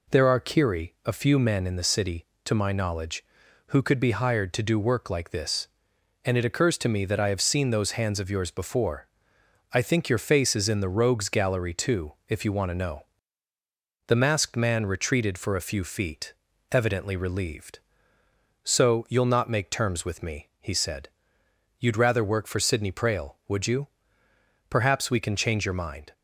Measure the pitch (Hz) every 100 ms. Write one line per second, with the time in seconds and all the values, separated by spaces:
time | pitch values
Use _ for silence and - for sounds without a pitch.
0 | _ 139 131 127 - - 135 87 85 _
1 | - - 139 143 117 101 92 90 85 -
2 | 92 82 _ _ - 113 98 98 92 82
3 | 82 - _ _ _ _ _ 139 - 135
4 | 123 101 123 117 95 - 107 110 107 127
5 | - 87 85 85 73 - - _ _ _
6 | _ _ - 123 117 - 170 - 123 104
7 | 95 104 101 98 - 147 135 110 101 -
8 | 110 101 92 98 90 - - 127 101 73
9 | - _ _ _ _ _ _ 127 - 170
10 | - 117 - 147 127 110 101 104 92 98
11 | 120 120 98 110 95 95 87 85 - 107
12 | 76 - _ 110 110 98 92 87 92 71
13 | - _ _ _ _ _ _ _ _ _
14 | - 120 135 151 - 117 117 113 104 92
15 | - 131 107 92 - 95 - 104 90 -
16 | 90 76 - _ _ _ _ 131 113 95
17 | 101 95 90 92 87 76 - - _ _
18 | _ _ _ _ _ _ - - 123 117
19 | - 120 123 123 117 110 95 - 107 87
20 | 87 - 85 73 - _ - 107 - 71
21 | - _ _ _ _ _ _ _ 120 104
22 | 120 120 101 110 - 104 - 123 101 -
23 | 117 98 71 - - 101 98 127 143 _
24 | _ _ _ _ _ _ _ 123 127 139
25 | - 120 110 101 117 107 98 90 82 71
26 | 73 _